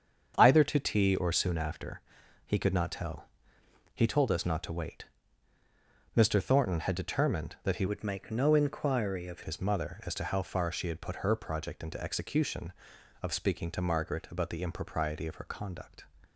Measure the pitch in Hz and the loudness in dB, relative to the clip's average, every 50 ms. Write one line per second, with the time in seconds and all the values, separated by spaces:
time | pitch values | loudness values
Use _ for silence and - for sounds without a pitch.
0 | _ _ _ _ _ _ - - 110 123 139 160 143 - - 147 - - - 104 | _ _ _ _ _ _ 6 8 8 10 10 8 6 6 2 0 0 2 2 4
1 | 98 98 95 - 87 87 85 - - 92 85 82 80 76 76 - - - - - | 4 4 4 4 2 0 0 0 0 0 0 0 -2 -2 -4 -6 -10 -10 -10 -12
2 | _ _ - - - - - - _ - 113 101 - 101 92 92 85 85 - - | _ _ -20 -20 -20 -20 -20 -20 _ -2 -2 2 2 2 2 2 0 0 -2 -4
3 | 90 78 80 - - _ _ _ _ - _ _ _ _ _ _ _ _ _ - | -4 -6 -6 -8 -12 _ _ _ _ -20 _ _ _ _ _ _ _ _ _ 0
4 | - 113 - 151 139 110 92 85 - 90 80 85 - - 85 85 80 - - _ | 0 2 4 2 2 2 2 0 2 0 -2 -2 -2 -4 -4 -4 -6 -6 -8 _
5 | - - _ _ _ _ _ _ _ _ _ _ _ _ _ _ _ _ _ _ | -20 -20 _ _ _ _ _ _ _ _ _ _ _ _ _ _ _ _ _ _
6 | _ _ _ 120 110 - - 98 - - 131 143 131 98 90 80 - - 92 95 | _ _ _ 4 4 6 4 0 2 4 2 2 4 2 -2 -2 -2 -2 -2 -2
7 | 87 - - - 147 151 104 80 80 85 - _ _ 98 92 - 98 92 104 - | -4 -4 -2 0 0 0 0 -2 -4 -8 -12 _ _ -2 0 0 0 -2 -2 -2
8 | - 104 98 95 - - 110 117 135 151 156 151 147 143 - - - 143 135 123 | -4 -6 -6 -6 -6 -6 -2 0 2 4 4 4 4 2 -2 -2 -2 0 0 0
9 | 110 98 95 90 87 90 87 - - 101 92 - - 98 104 90 78 76 85 - | 0 0 -2 -4 -6 -8 -10 -8 -8 -8 -6 -2 0 0 2 0 0 -4 -6 -10
10 | - 87 - - 85 - - 95 92 - - 92 87 85 - - - 85 82 - | -8 -8 -6 -6 -4 -2 -2 -2 -2 -2 -2 -2 -2 0 -2 -4 -4 -4 -4 -4
11 | - - 90 - - 98 113 - - - 80 78 - 73 76 _ - 80 - - | -6 -8 -6 -2 0 0 0 0 -2 -4 -4 -4 -4 -6 -8 _ -8 -8 -6 -6
12 | - 80 - - - - - 156 151 - - 78 82 87 - - - - - - | -6 -4 -4 -6 -8 -2 -2 -2 0 0 -4 -8 -8 -8 -12 -14 -20 -20 -20 -20
13 | - - _ - - 85 - - - 98 87 - 85 82 - - 90 90 82 80 | -20 -20 _ -8 -6 -6 -6 -2 -2 -2 -2 0 -4 -4 -4 -2 0 0 0 0
14 | 78 - 82 80 - - 85 87 85 - - 80 90 85 - - 82 - - 82 | 0 -2 -4 -6 -6 -6 -4 -4 -4 -2 -2 -4 -4 -4 -4 -6 -8 -4 -2 -2
15 | 78 76 78 - 85 80 - - - _ - - 104 95 90 - - - - - | -2 -2 -2 -4 -6 -6 -6 -8 -12 _ -8 -8 -6 -8 -6 -8 -10 -14 -16 -20
16 | - - - - - _ _ | -20 -20 -20 -20 -20 _ _